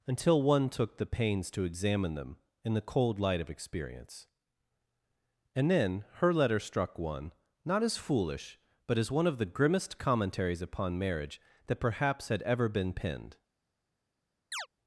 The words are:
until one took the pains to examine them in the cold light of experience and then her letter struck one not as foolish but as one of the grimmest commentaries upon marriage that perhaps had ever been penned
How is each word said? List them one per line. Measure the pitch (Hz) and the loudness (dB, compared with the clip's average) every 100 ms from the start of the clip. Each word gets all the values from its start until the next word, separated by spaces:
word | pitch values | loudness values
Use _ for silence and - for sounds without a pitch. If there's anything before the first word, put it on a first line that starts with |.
| - | -2
until | 127 170 160 | 0 4 6
one | 139 143 135 | 6 4 2
took | - 113 - | 0 -2 -2
the | |
pains | 101 - 110 101 87 | -4 0 2 2 -2
to | - | -2
examine | 90 85 101 104 90 | -2 0 0 2 0
them | 76 65 71 _ _ | -4 -8 -14 _ _
in | 120 | -2
the | 107 | -2
cold | - 143 120 98 | 0 2 2 2
light | 98 90 | 0 0
of | 78 | -2
experience | 76 - 90 67 62 - - - _ _ _ _ _ _ _ _ _ _ _ _ | -10 -8 -6 -6 -10 -14 -20 -20 _ _ _ _ _ _ _ _ _ _ _ _
and | 131 147 | 0 2
then | 185 101 95 - | 4 2 -2 -8
her | - 175 | 0 2
letter | 165 131 107 | 4 4 2
struck | - 110 90 - | 0 -2 -2 -4
one | 80 71 78 - _ _ | -6 -6 -10 -14 _ _
not | 151 202 | -4 -2
as | 226 - | 0 -4
foolish | - 131 82 69 - - _ _ - | -2 0 0 -4 -10 -20 _ _ -2
but | 113 | 0
as | 110 | 0
one | 139 175 | 2 0
of | 127 | 0
the | |
grimmest | 98 - 147 185 - - | -4 2 4 4 -2 -4
commentaries | 147 120 98 - 92 87 | 0 2 2 0 -2 -2
upon | 90 - 92 87 | -6 -4 -2 0
marriage | 95 80 73 - _ _ - | -2 -2 -6 -12 _ _ -6
that | 127 | -2
perhaps | 123 - 143 135 - | -2 0 -2 -2 -4
had | 104 | -2
ever | - 123 117 | 0 0 0
been | 104 92 | 0 -2
penned | 90 90 64 57 - _ _ _ _ _ _ _ _ _ _ _ 960 - _ | -2 -4 -6 -10 -18 _ _ _ _ _ _ _ _ _ _ _ -12 -12 _